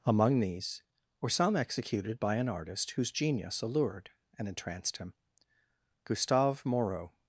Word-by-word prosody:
Among 115 +3 +5
these 95 -3 -2 0.4
were - - -3
some - - +4
executed 110 +4 -3
by 105 0 +1
an 125 +2 0
artist 95 -2 -2
whose 125 -1 -1
genius 130 - 0
allured 115 -6 -1 0.3
and 110 - -6
entranced 90 -1 -4
him: 90 -1 -12 0.9
Gustave 135 +2 +3
Moreau. 100 - -1
110 Hz, 130 wpm, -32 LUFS, 95-125 Hz, 0.9 s, Among